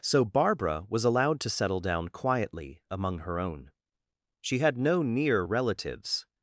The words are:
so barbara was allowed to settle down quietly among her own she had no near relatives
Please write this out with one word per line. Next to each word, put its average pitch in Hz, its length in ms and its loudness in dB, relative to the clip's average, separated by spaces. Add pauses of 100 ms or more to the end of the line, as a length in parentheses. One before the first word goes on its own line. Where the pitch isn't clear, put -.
so 135 220 4
barbara 110 640 0
was 113 160 0
allowed 131 360 2
to 117 80 -2
settle 95 300 0
down 85 300 -2
quietly 104 800 -4
among 95 300 -4
her 85 200 -4
own 78 320 -6 (720)
she - 160 -4
had 143 180 2
no 156 280 2
near 123 400 2
relatives 95 880 -2 (140)